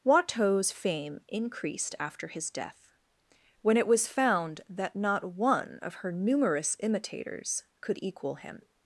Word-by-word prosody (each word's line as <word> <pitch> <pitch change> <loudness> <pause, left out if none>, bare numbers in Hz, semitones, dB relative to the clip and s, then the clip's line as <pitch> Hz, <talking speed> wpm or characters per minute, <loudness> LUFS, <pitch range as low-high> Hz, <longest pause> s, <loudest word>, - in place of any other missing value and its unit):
Watteau's 225 - +5
fame 150 -6 -4
increased 230 +3 -3
after - - -6
his - - -5
death, - - -10 0.7
when 220 +1 +6
it 235 - +4
was 230 0 +6
found 175 - +2
that 190 0 -5
not 200 -2 0
one 250 +6 +2
of - - -8
her 185 - -6
numerous 185 - +2
imitators 210 -1 -3 0.2
could 210 - -3
equal 185 -7 -5
him. - - -15
200 Hz, 135 wpm, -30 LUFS, 180-230 Hz, 0.7 s, when